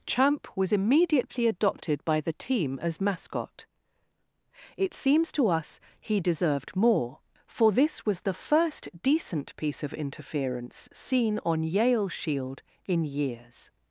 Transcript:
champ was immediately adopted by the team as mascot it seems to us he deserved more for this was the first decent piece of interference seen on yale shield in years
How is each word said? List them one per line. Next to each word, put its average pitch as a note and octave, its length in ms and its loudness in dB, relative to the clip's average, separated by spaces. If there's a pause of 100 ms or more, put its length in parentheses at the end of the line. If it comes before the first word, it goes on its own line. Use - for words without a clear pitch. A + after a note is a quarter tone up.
champ C#4 500 2
was F#3+ 160 0
immediately A#3+ 760 2
adopted F#3 580 0
by D#3 160 2
the D#3 120 -4
team D3+ 460 -2
as E3+ 220 -4
mascot - 640 -4 (1120)
it - 160 0
seems D#4 400 2
to C4 140 2
us D#3+ 320 0 (200)
he G#3 200 -2
deserved D#3+ 560 0
more F3+ 440 2 (280)
for A3 240 4
this C4 340 2
was G3+ 160 0
the F#3+ 120 -2
first - 560 0 (120)
decent B3+ 540 0
piece - 280 -4
of C#3+ 100 -4
interference C3+ 1000 -4
seen A3+ 500 0
on D#3+ 200 0
yale G#3 460 0
shield C3+ 520 -4 (260)
in E3+ 160 2
years C#3 680 -4 (180)